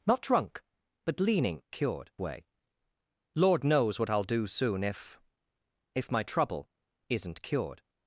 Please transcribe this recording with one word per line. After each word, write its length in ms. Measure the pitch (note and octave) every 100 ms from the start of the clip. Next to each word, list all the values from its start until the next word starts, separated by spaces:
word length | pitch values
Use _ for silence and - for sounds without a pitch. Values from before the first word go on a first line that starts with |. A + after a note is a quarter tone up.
| -
Not 140 | B3+
drunk, 420 | - A#3 G2 - _ _ _ _
but 140 | - D3+
leaning 420 | G3 G#3 A2 D#2 _
cured 400 | - C#3 D2+ - -
way. 260 | F2 B1+ _ _ _ _ _ _ _ _ _
Lord 280 | D3+ F#3 E3
knows 380 | C#3+ D3+ A2+ G2+
what 100 | A2
I'll 160 | G#2+ G2
do 200 | A#2 G#2
soon 360 | - B2 G2
if 380 | G2+ G2+ - - _ _ _ _ _ _ _
if 160 | C3 -
my 140 | A#2
trouble 440 | G#2 - D3 E2 C#2 _ _ _ _
isn't 320 | A2+ F2 E2
cured." 400 | - C#3+ E2 C2+ _ _